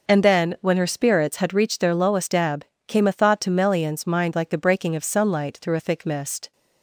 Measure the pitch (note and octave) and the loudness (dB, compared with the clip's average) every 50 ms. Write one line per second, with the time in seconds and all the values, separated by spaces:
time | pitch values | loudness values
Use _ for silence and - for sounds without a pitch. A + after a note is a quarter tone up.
0 | _ - G3+ G3+ G3 G3+ G3 F3 E3+ E3+ F3+ _ - F#3 F3+ F#3 F3+ E3+ - - | _ 2 2 4 6 4 4 4 0 -2 -4 _ 0 0 2 2 0 -2 -2 0
1 | - A#3+ G#3 E3 D3+ D3+ - - F#3+ F3 F#3 G3+ A3 A3 - - F3+ F3 F3 E3+ | 2 2 4 4 2 0 -2 -4 -4 -2 0 0 0 0 -2 -2 0 0 2 2
2 | F3+ G3 G#3 F#3 E3+ - - F3 E3+ D#3 D3 D3 - _ _ _ _ - - G#3+ | 2 2 0 0 -2 -2 0 0 0 0 -2 -6 -8 _ _ _ _ -2 0 2
3 | G#3 G3 F#3 - G#3+ G#3 G#3+ - - G3 F3+ F3+ F#3+ G3+ G3 E3+ D#3+ D3+ D#3 - | 2 2 2 2 2 2 2 2 0 -2 0 0 2 2 0 0 -2 -2 -4 -4
4 | - F3 E3+ F3 F3 E3+ E3 E3+ E3 _ - D#3 - F#3 F#3 - - E3+ D#3+ D#3 | -4 -4 -2 -2 -2 -2 -2 -4 -4 _ -6 -2 0 0 0 0 -2 -4 -4 -4
5 | - - - G#3 G#3+ G#3 F3+ D3+ D3 C#3+ - - - F3 E3 D#3+ - - E3 - | -6 -2 -2 0 0 0 -2 -2 -4 -6 -10 -10 -6 -4 -4 -4 -2 -4 -6 -4
6 | - E3 D3 C#3+ C#3+ - - - - - _ _ _ _ _ _ | -4 -6 -6 -6 -6 -8 -10 -12 -14 -18 _ _ _ _ _ _